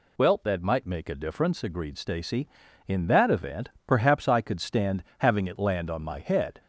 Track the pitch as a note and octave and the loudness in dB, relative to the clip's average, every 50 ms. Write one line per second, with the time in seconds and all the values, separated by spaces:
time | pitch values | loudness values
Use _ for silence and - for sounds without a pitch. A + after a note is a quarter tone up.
0 | _ _ _ - B2+ D#3+ - - _ G#2+ G2 F2 F2 F#2+ A#2 C3 - - F#2+ D#2+ | _ _ _ 2 4 4 4 2 _ -2 -2 0 2 0 0 0 0 -2 -6 -4
1 | D#2+ - D2 C#2+ D2+ D#2+ - - D3+ F3+ E3+ - - G2+ D#2+ F2 E2 D2 C#2+ - | -4 -6 -6 -4 -6 -6 -2 0 0 0 0 -2 -6 -6 -4 -4 -6 -6 -8 -8
2 | - - F2+ E2+ E2+ - A2 B2 - _ _ - - - - _ _ - F#2+ F#2 | -6 -4 -4 -4 -4 -4 -4 -4 -4 _ _ -20 -20 -20 -20 _ _ -2 -2 0
3 | F2 E2+ C3 F#3 A#3 A#3+ D3 F#2 - C#2 C#2+ F2+ B2 - _ - _ - C3 A#2 | 2 4 4 4 6 4 2 0 0 -6 -8 -8 -10 -10 _ -20 _ 2 2 4
4 | G#2+ C#3 D3 - - - B2 A#2 - - G#2+ F2 - - - A#2 G2+ G2 F#2+ F#2+ | 6 4 4 4 2 2 2 2 2 -2 -6 -6 -6 -2 -2 0 0 0 -2 -2
5 | - _ _ _ - B2+ G#2+ G#2 F#2+ F2+ F2 - G2+ G2+ F#2 F2 E2+ E2 E2 D#2+ | -6 _ _ _ 2 2 2 2 -2 -2 -2 -2 0 0 0 0 -2 -4 -4 -6
6 | D#2+ D#2 D2 C#2+ - - F#3 F3 F2+ - - - _ | -6 -6 -8 -8 -4 -2 0 0 0 -2 -6 -14 _